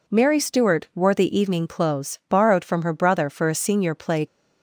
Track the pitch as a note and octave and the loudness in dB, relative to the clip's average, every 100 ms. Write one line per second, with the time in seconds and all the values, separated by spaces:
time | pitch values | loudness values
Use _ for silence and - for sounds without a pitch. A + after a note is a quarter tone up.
0 | _ G#3 C4+ D4+ - B3+ A3+ D#3+ - - | _ 2 2 2 0 0 2 0 -4 -2
1 | F#3 G3+ F#3 G3 G3 E3+ E3 - E3 C#3+ | 0 2 0 0 0 -2 -4 -2 -2 -2
2 | C#3+ - _ F#3+ A3 F#3 - E3+ E3 D#3 | -8 -14 _ 2 4 2 0 -4 -4 0
3 | F3+ F#3 C#3+ - D#3+ D#3 - G3+ F3+ D#3 | 0 0 -2 -2 -2 -2 -2 0 -2 -4
4 | - D#3+ D3+ _ _ _ | -4 -4 -4 _ _ _